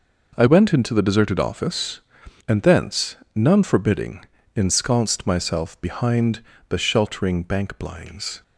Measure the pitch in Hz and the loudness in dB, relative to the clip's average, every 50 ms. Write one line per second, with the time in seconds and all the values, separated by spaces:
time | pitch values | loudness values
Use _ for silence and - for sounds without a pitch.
0 | _ _ _ _ _ _ _ - 120 123 151 185 220 208 - 135 113 - 117 107 | _ _ _ _ _ _ _ 2 4 6 8 6 6 6 2 0 0 2 0 2
1 | 95 101 98 107 107 104 98 85 69 57 - - - - - - - - - - | 2 4 2 2 2 2 0 -2 -2 -4 -4 -6 -6 -6 -6 -6 -8 -8 -10 -16
2 | _ _ _ _ - - _ _ _ - 110 104 - 175 175 107 62 101 - - | _ _ _ _ -20 -20 _ _ _ -2 -2 2 4 4 4 4 2 -2 -6 -8
3 | - - - _ - _ _ 107 110 143 190 208 185 - - 98 104 110 101 - | -8 -8 -10 _ -20 _ _ 0 2 4 4 4 2 2 0 2 2 0 0 0
4 | - 58 - - - _ _ _ _ _ _ - 98 90 - - - - 123 120 | -4 -10 -12 -16 -20 _ _ _ _ _ _ -2 -2 0 0 -2 -2 0 0 0
5 | 113 104 - - - 107 90 87 - - - 82 80 82 - _ - 87 - - | 0 -2 -6 -6 -2 -2 -2 -2 -2 -4 -4 -4 -4 -6 -10 _ -8 -8 -6 -4
6 | 123 120 117 120 117 117 110 - - _ - _ _ _ - 87 - - - 113 | -2 0 0 2 2 0 -2 -4 -10 _ -20 _ _ _ -6 -4 -4 0 0 0
7 | 107 - - - 101 92 90 87 85 - 98 98 98 - - _ 85 80 85 85 | 0 0 -4 -4 -2 -2 -2 -2 -2 -4 -4 -4 -4 -6 -8 _ -12 -12 -12 -14
8 | - - 85 104 - - - - _ _ _ | -16 -16 -16 -12 -12 -12 -12 -14 _ _ _